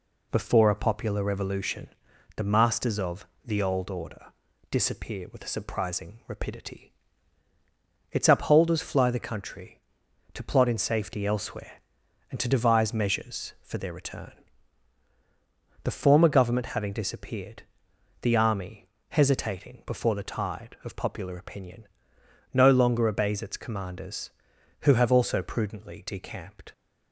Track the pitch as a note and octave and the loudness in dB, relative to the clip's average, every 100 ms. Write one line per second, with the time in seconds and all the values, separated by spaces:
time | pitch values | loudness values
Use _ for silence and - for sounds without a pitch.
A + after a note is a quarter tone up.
0 | _ _ _ A2+ - A#2 A2 G2+ A#2 - | _ _ _ -4 4 6 6 4 0 0
1 | A2 G#2 G2+ G2 G2 G2 G2 G#2+ - _ | -2 -2 -2 -2 -2 -2 -4 -8 -12 _
2 | _ _ _ - G2+ G#2+ A#2 - A#2+ G#2 | _ _ _ -4 0 4 4 2 -2 -2
3 | F2+ F2 - _ B2 G#2 F#2+ F#2+ F2+ F#2 | -4 -6 -14 _ -4 -2 0 -2 -4 -6
4 | D#2+ - - _ _ _ _ B2+ - A2+ | -8 -12 -20 _ _ _ _ -2 -2 -6
5 | - G2+ F2 - - - G2+ - F#2 F2+ | -8 -8 -8 -12 -8 -8 -6 -4 -4 -6
6 | E2+ A2 - G#2 - A2+ - - - _ | -10 -16 -14 -6 -6 -6 -14 -16 -20 _
7 | _ _ _ _ _ _ _ _ _ _ | _ _ _ _ _ _ _ _ _ _
8 | _ C3+ - C#3+ - D3+ E3 E3 - C#3+ | _ 0 4 4 6 6 6 0 0 2
9 | B2 A#2 - G#2+ - - F#2 _ _ _ | 2 0 -4 -8 -8 -14 -16 _ _ _
10 | _ _ _ - - C3+ B2 A2+ - A2+ | _ _ _ -10 0 4 4 2 0 -2
11 | G#2 G#2 G2+ G#2 - - - - _ _ | -2 -4 0 -2 -4 -12 -14 -20 _ _
12 | _ _ _ - A#2+ B2+ A#2 A2+ A2 A2 | _ _ _ -6 0 2 4 4 2 0
13 | G#2 - - - - - _ G#2 F#2 E2+ | -2 -2 -6 -12 -12 -16 _ -8 -6 -8
14 | - F#2+ F2+ - _ _ _ _ _ _ | -10 -10 -12 -16 _ _ _ _ _ _
15 | _ _ _ _ _ _ _ _ - - | _ _ _ _ _ _ _ _ -6 0
16 | C#3+ D3 E3 C3+ A#2 A#2+ - A2+ G2+ G2+ | 4 6 6 4 2 0 -2 -4 -4 -4
17 | G2 G#2+ - G#2+ G2 A2+ - _ _ _ | -6 -8 -8 -8 -10 -16 -20 _ _ _
18 | _ _ B2 A2+ A2+ G#2 F#2+ A2 _ _ | _ _ 2 4 4 2 -4 -12 _ _
19 | _ - C#3 C3+ A#2 F#2 - - - A2 | _ 2 4 2 -2 -8 -10 -16 -10 -2
20 | A#2 G2+ - - G2 E2+ A2 - A#2 - | 0 0 -4 -4 -4 -4 -10 -14 -12 -6
21 | A2 - F#2 F2+ - - F#2 F2 - _ | -6 -4 -8 -8 -10 -12 -12 -14 -20 _
22 | _ _ _ _ _ B2+ C3 B2+ B2 A#2+ | _ _ _ _ _ 4 6 6 4 4
23 | A2+ G#2+ G#2 G#2 G2+ - - G#2 F#2 F2+ | 0 0 -2 -2 -6 -10 -8 -6 -6 -8
24 | F2 - - _ _ _ _ _ D3 A#2+ | -10 -10 -14 _ _ _ _ _ 2 4
25 | A#2+ B2+ A#2 G#2 F#2 - G#2+ G2+ - F2+ | 6 4 4 -2 -2 -4 -4 -6 -12 -12
26 | - F#2+ - F#2+ E2+ - - _ _ _ | -10 -10 -8 -12 -12 -18 -20 _ _ _
27 | _ | _